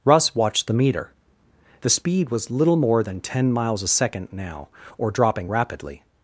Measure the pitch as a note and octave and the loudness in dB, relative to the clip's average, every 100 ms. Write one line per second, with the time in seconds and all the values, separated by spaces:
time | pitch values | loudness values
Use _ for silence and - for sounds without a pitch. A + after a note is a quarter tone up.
0 | C3 D#3+ - A#2 A2 - - A2+ C3+ F2 | 6 4 4 0 0 0 -2 2 2 0
1 | C#2+ _ _ _ _ _ _ _ A#2+ - | -8 _ _ _ _ _ _ _ -2 0
2 | F3 F#3 C#3+ A#2 - B2 D#3+ E3 B2 A2+ | 0 0 0 -4 -4 0 2 4 4 2
3 | G#2 F#2 - B2+ C3 A#2+ A2+ G#2+ F#2+ - | 0 -6 -6 0 2 2 0 -2 -2 0
4 | B2 - F#2 F#2+ F#2 D2+ C#2+ - - - | 0 -2 -10 -10 -10 -10 -14 -20 -20 -4
5 | A2 G2+ A#2 G#2+ F2+ A2 B2 - D2 C#2 | -4 2 2 2 -4 -2 -2 -6 -12 -14
6 | _ _ | _ _